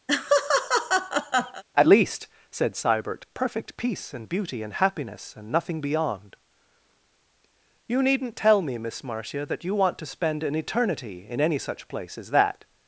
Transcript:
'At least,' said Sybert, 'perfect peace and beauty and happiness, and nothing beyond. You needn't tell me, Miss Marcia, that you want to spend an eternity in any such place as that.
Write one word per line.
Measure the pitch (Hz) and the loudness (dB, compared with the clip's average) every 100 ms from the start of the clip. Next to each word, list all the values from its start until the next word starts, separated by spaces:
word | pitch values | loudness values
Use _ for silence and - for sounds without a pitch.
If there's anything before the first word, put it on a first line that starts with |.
| - 277 - 571 - 571 - 508 - 370 381 - - 254 - - - - | 0 -2 4 2 4 0 2 -2 2 -2 0 -4 0 0 0 -12 -2 4
'At | 147 | 8
least,' | 208 - - - _ _ | 8 6 -4 -14 _ _
said | - 123 | -2 -2
Sybert, | - 123 110 107 - - | 0 2 2 0 -8 -10
'perfect | - 254 226 - - | -4 -2 -2 -8 -6
peace | 247 196 - | -4 -4 -8
and | 127 107 | -12 -4
beauty | 190 190 120 | -4 -4 -6
and | 107 | -6
happiness, | 98 190 180 117 101 - 113 | 0 0 0 -8 -10 -16 -14
and | 107 | -2
nothing | 151 - 160 | -2 0 -4
beyond. | 143 151 156 95 98 - _ _ _ _ _ _ _ _ _ _ _ _ _ _ - | -2 0 0 -4 -10 -20 _ _ _ _ _ _ _ _ _ _ _ _ _ _ -2
You | 247 | 0
needn't | 262 269 247 - | 2 2 -2 2
tell | 214 208 | 4 6
me, | 156 120 | 4 -4
Miss | 113 - | -6 -8
Marcia, | 131 110 110 143 143 | -6 -6 -6 -6 -4
that | 147 | -4
you | 175 | -2
want | 202 185 - | 2 2 0
to | 151 | -12
spend | - 165 151 | -2 -2 0
an | 147 156 | -2 -2
eternity | 156 226 226 165 123 90 104 | -2 0 0 -2 -6 -10 -6
in | 120 | 0
any | 156 143 | 2 0
such | - - - | -4 -8 -8
place | 117 87 - | -8 -6 -12
as | 104 | 2
that. | 139 95 - - _ | 4 4 0 -18 _